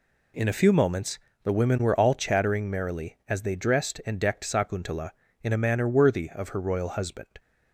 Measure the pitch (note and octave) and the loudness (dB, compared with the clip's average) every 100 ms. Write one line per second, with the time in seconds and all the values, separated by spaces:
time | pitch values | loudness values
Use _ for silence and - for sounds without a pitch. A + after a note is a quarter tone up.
0 | _ _ _ - A2 - F#3+ F3+ F#2+ F#2 | _ _ _ -4 -2 4 4 6 4 0
1 | - - _ _ G2+ G2+ B2 B2 A#2 G2+ | -6 -10 _ _ -2 2 2 2 2 4
2 | A2+ C#3 - G2 G#2 G#2 G#2 F#2+ F#2 E2+ | 4 2 0 0 2 -2 -2 -4 -4 -6
3 | E2 _ - G2+ G2+ F2+ A2+ C3 - - | -8 _ -6 -4 -4 -2 0 0 -2 -10
4 | - G#2 G#2 - - G#2+ G#2 F#2+ E2+ D#2+ | -8 -2 -2 -2 -4 -2 -2 -6 -6 -8
5 | D#2+ _ _ _ A2+ A2 A#2 A#2+ A#2+ B2+ | -8 _ _ _ -4 0 0 0 0 4
6 | C#3+ F2 E2 - G2 G2+ F#2 F#2 F2 - | 4 4 -8 -8 -8 -6 -2 -2 -4 -6
7 | F2+ - - - _ _ _ | -8 -10 -18 -20 _ _ _